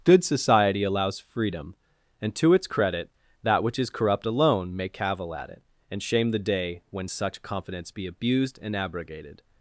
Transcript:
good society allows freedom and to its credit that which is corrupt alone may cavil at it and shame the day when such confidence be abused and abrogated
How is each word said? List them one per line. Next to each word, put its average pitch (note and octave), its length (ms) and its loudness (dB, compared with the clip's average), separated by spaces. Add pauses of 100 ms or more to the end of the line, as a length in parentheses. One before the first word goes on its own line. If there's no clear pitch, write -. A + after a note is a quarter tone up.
good F3 200 8
society G#2 600 2
allows G2 360 -2
freedom F2 560 -6 (460)
and G#2+ 140 -4
to E3 180 6
its F#3 120 4
credit F2 460 -2 (320)
that G#2 200 4
which A#2+ 140 -2
is B2+ 120 -2
corrupt G2+ 360 0
alone A2+ 500 0
may F#2+ 140 -6
cavil F#2 460 -6
at C#2 140 -10
it - 120 -20 (300)
and G2+ 100 -8
shame A2+ 300 0
the A2 80 0
day F#2 500 -2
when F#2+ 180 -8
such - 360 -6
confidence F#2 500 -8
be G2 160 -10
abused B2+ 560 -2
and G#2+ 140 -6
abrogated E2 680 -8 (200)